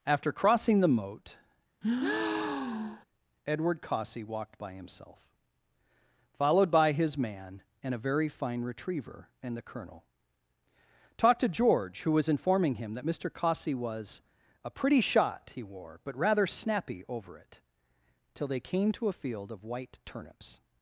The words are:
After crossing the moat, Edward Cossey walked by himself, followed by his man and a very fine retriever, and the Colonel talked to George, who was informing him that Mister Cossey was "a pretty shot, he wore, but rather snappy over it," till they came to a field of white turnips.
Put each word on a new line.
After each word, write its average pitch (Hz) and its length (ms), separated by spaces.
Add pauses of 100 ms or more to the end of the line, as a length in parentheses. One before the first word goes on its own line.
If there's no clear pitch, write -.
After 147 260
crossing 220 480
the 185 80
moat, 107 500 (2000)
Edward 160 360
Cossey 110 440
walked 110 320
by 95 160
himself, - 560 (1040)
followed 165 360
by 156 220
his 147 260
man 98 440 (200)
and - 120
a 110 100
very 147 240
fine 120 340
retriever, 123 680 (120)
and 120 140
the 117 60
Colonel 87 440 (1080)
talked 233 260
to 240 80
George, 151 520
who 160 100
was 156 180
informing 170 460
him 107 160
that 127 160
Mister 165 240
Cossey 160 460
was 113 460 (420)
"a - 80
pretty 262 280
shot, - 520
he 127 100
wore, 92 420
but - 120
rather 196 320
snappy 165 600
over 95 300
it," - 240 (720)
till 143 140
they 131 120
came 196 340
to 226 140
a 190 120
field 110 320
of 98 120
white 123 420
turnips. - 540 (220)